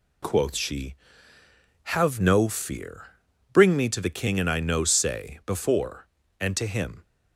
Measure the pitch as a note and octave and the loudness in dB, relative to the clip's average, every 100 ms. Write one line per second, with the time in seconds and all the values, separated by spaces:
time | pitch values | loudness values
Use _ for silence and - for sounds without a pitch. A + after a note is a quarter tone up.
0 | _ _ - E2 C#2 - - C#2+ C2 - | _ _ -2 0 0 -4 -6 -8 -10 -14
1 | _ - - - _ _ _ _ - E3 | _ -20 -20 -20 _ _ _ _ -6 0
2 | E3 A#2+ F#2 G2+ A2 - - B1 G1+ G1+ | 0 4 4 6 4 -2 -8 -8 -10 -16
3 | - _ _ _ _ - G3 D#3 B2 A2 | -20 _ _ _ _ 6 6 6 0 -2
4 | F#2 - A2+ F#2+ F2 E2 D#2+ E2 D#2+ - | -4 -2 -2 0 0 0 0 0 2 0
5 | D#2 A1+ G1+ D2+ - F#2 - A2+ B1+ - | 0 -4 -12 -14 -8 -4 0 0 0 -10
6 | _ _ _ _ F#2+ F#2 A2 G#2 C#2 A1+ | _ _ _ _ -4 -4 -4 -4 -6 -10
7 | _ _ _ | _ _ _